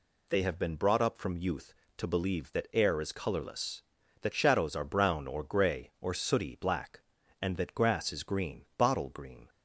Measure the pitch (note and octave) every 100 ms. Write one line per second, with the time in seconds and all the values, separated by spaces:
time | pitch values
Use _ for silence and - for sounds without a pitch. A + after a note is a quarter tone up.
0 | _ _ _ F#2+ F#2 F2 F2 D#2 G2 A2+
1 | A#2 - G2 F2 F2+ D2 - _ _ -
2 | F2 F2 F#2 F2 C#2 E2+ - A2 G#2 D#2
3 | D2+ - A#2+ F2 - - - - _ _
4 | _ _ G#2 - D3+ A#2 D#2 D#2 D2 G2
5 | G2 D#2 C2+ C#2+ D2+ G2 F#2 D2+ - _
6 | F#2 F2+ - B2+ D#2 A#1+ F#2 D#2+ - -
7 | _ _ _ _ F#2+ F2+ F2+ - A2+ F#2
8 | - D#2+ - G2 E2+ A#1+ - - A#2+ A#2+
9 | C2+ C2+ C2+ A#1+ A#1 _